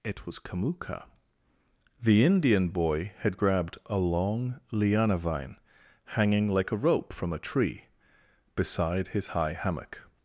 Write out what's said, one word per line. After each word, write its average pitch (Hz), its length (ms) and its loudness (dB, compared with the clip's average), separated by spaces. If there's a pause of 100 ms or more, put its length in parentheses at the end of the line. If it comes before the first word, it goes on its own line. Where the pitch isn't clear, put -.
It - 220 -8
was 85 140 -10
Kamuka. - 640 -6 (960)
The 113 240 6
Indian 131 440 4
boy 82 500 0
had - 180 -2
grabbed 95 420 0 (100)
a 104 100 -2
long 98 640 -2 (100)
liana 104 460 2
vine 80 400 -4 (580)
hanging 104 320 2
like 95 240 0
a 107 60 0
rope 139 340 0
from 85 220 -4
a 78 120 -8
tree 95 400 -2 (680)
beside 90 540 -2
his - 200 -4
high 78 260 -2
hammock. - 480 -6 (240)